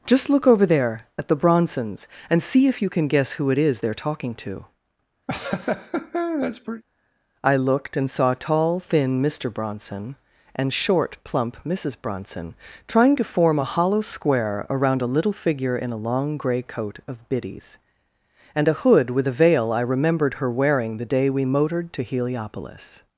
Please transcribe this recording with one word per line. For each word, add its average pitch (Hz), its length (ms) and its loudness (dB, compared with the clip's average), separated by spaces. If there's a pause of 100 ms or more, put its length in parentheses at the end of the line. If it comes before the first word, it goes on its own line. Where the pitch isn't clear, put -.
Just - 240 2
look 277 180 4
over 208 180 6
there, 127 420 0 (100)
at - 100 -8
the 156 100 2
Bronsons, 160 680 2 (220)
and 165 120 4
see 262 260 4
if 254 140 0
you 190 80 0
can 160 180 0
guess 139 260 2
who 139 160 -2
it 131 80 2
is 143 240 2
they're 110 140 -2
talking 151 440 -6
to?" 95 280 -10 (2750)
I 135 140 2
looked 131 400 -2
and 135 120 -2
saw 127 240 0
tall, 160 460 -2
thin 131 420 0
Mister 139 300 -2
Bronson, 107 640 -8 (400)
and 135 180 -2
short, - 520 0
plump 120 400 -4
Missus 151 320 -4
Bronson 95 580 -10 (320)
trying 262 300 6
to 226 80 0
form 165 340 2
a 131 120 -2
hollow 190 300 2
square 117 720 -2
around 135 320 0
a 120 40 -2
little 156 260 0
figure 131 440 -2
in 120 140 -4
a 113 60 -6
long 131 400 -2
gray 127 260 -2
coat - 460 -8
of 117 200 -14
Biddy's, - 480 -6 (800)
and 151 140 2
a 151 120 0
hood 151 300 6
with 131 160 0
a 131 60 0
veil 127 400 4
I 113 80 0
remembered 139 540 0
her 127 160 -2
wearing 123 460 0
the 120 80 -6
day 135 240 2
we 135 160 0
motored 156 500 0
to 135 80 -4
Heliopolis. 120 1000 -6 (140)